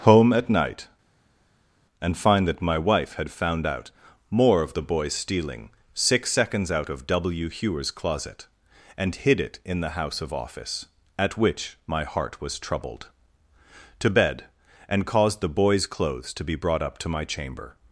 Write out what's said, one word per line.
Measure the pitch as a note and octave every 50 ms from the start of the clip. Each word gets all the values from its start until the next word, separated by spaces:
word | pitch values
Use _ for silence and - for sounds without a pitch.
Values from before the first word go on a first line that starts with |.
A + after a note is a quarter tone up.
Home | - A2+ G#2+ A2+ A2+ A#2+ A#2+
at | A#2 B2 -
night, | A2 F2 D2 B1 - - - - _ _ _ _ _ _ _ _ _ _ _ _ _ _ _ _ _ _ _ _ _ _
and | - F2+ E2+
find | - - G#2+ G2+ G2 F#2+ E2+
that | D#2 -
my | F2 E2+ D#2+ D#2+
wife | D#2+ G2 G#2+ F2+ C#2 - -
had | - D#2+ C#2+
found | - - F2+ E2+ E2 E2 D#2
out | D#2 C#2 B1 - - _ _ - - _ _ _ _
more | G2+ A2+ B2+ B2 G2+ E2+
of | D#2 D2
the | - E2+
boy's | D2 - F2 D#2+ D2+ D2+
stealing | - - - - G2 F2+ D#2+ C#2+ B1+ A1+ A1 - _ _ _ _
six | _ - - - C3 B2 - -
seconds | - C3 A#2 - - G#2 F#2+ E2
out | E2+ D#2 D2 -
of | D2 C2 C2
W. | - F2+ F2+ E2+ F#2 E2+ E2 E2 E2
Hewer's | - - - G#2+ E2+ C#2+ C2+ -
closet, | - - - F2 D#2 D2 - - - - - _ _ _ _ _ _ - - - -
and | - F#2+ F#2+ F2+
hid | - - C#3 C3+ F#2
it | D#2 - - - _
in | F#2+ F2+ F2
the | E2+ D#2 - F2
house | D#2+ D2 - -
of | D#2+ C#2+
office, | D2 C2+ A#1 - - - A#1 - - - - _ _ _ _ _ _ -
at | G2 G2 -
which | G#2+ A2+ G2 - - - - - _ _
my | - D#2+ D#2 D2
heart | - - F2 D2 - - -
was | D2+ C#2 - -
troubled. | - - - C2 - B1+ A1+ A#1 - - _ _ _ _ _ _ _ _ _ _ _ _ - - - - _ _
To | - A2+
bed, | F#2 A2+ G2 D2+ C2 - - - _ _ _ _ _ - - -
and | G2+ G2+ F#2
caused | - - A2 G#2+ G#2+ G2+ -
the | - E2+
boy's | D2 G2+ G2 G2+ G2+ G2 -
clothes | - - - F#2 D2+ C2+ B1 - -
to | - - E2
be | D#2 D#2+
brought | D2+ - E2+ D#2+ D#2
up | D2+ C#2+ - -
to | - E2+
my | D#2+ D2+ D#2
chamber. | - - - C#2+ C2 B1+ - C2 - - _ _ _